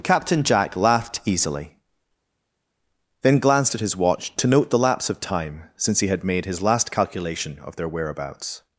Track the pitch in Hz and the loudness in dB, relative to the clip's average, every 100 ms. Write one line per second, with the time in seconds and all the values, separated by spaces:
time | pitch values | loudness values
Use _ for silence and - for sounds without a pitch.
0 | - 180 - 165 135 110 95 90 110 117 | 4 2 4 0 4 2 2 2 2 2
1 | 113 - - 90 80 73 76 _ _ _ | 0 -6 -2 0 -2 -4 -10 _ _ _
2 | _ _ _ _ _ _ _ _ _ _ | _ _ _ _ _ _ _ _ _ _
3 | _ _ 131 139 131 139 131 107 107 92 | _ _ 2 4 4 4 2 -2 -4 0
4 | 90 - - - 127 135 - 120 127 - | 0 0 -4 -2 2 4 4 2 2 0
5 | - 98 - 90 78 78 82 _ - 104 | -4 -8 -4 -4 -4 -12 -18 _ -2 0
6 | 98 95 92 90 92 90 101 117 - - | 0 -2 0 -2 -4 -2 0 0 0 -2
7 | 95 95 87 82 78 71 69 73 82 82 | -2 -2 -8 -6 -10 -10 -14 -8 -8 -6
8 | 80 73 69 - - - _ | -6 -6 -10 -10 -14 -14 _